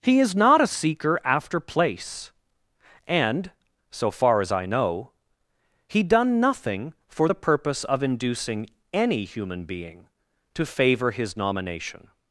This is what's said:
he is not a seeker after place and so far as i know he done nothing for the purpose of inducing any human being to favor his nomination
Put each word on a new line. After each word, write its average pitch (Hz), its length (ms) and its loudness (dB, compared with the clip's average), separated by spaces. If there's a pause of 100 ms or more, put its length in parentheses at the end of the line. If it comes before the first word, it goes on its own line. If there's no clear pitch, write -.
he 254 180 4
is 226 160 2
not 254 260 6
a 269 60 2
seeker 156 560 -2
after 147 360 -2
place - 720 -4 (760)
and 165 440 0 (400)
so - 180 -2
far 113 320 4
as 92 100 -2
i 92 140 -2
know 101 460 -2 (760)
he 214 140 0
done 233 380 2
nothing 151 540 -2 (140)
for 160 220 0
the 185 100 0
purpose 147 500 -2
of 135 180 -2
inducing 120 680 -4 (240)
any 185 320 0
human 92 400 -8
being 85 420 -12 (460)
to 160 120 -2
favor 127 460 2
his 110 260 -6
nomination 95 720 -6 (220)